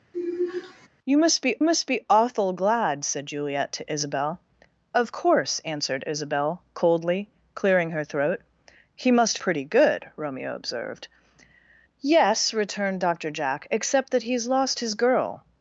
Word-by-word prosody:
"You 275 +2 +2
must 330 +1 +5
be 255 0 0
must 335 +1 +3
be 255 -5 -1
awful 220 -4 +4
glad," 190 -6 0
said 145 -2 -2
Juliet, 145 -1 -4
to - - -7
Isabel. 150 +2 -3 0.5
"Of 240 -1 +2
course," 345 -3 +2
answered 145 -4 -3
Isabel, 150 +2 -3
coldly, 175 +4 +1 0.2
clearing 185 -4 +2
her 155 -2 -3
throat. 145 -1 -2 0.5
"He 255 -4 +1
must 235 -3 +5
pretty 155 -7 -2
good," 295 - +3
Romeo 145 -4 -7
observed. - - -8 0.9
"Yes," 275 -9 +4
returned 200 -3 -2
Doctor 170 -3 -1
Jack, 150 +1 -4
"except 265 +4 +1
that 250 -2 +1
he's 245 0 -2
lost 265 +1 +1
his 230 -3 -3
girl." 245 +2 +1
195 Hz, 135 wpm, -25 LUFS, 150-250 Hz, 0.9 s, must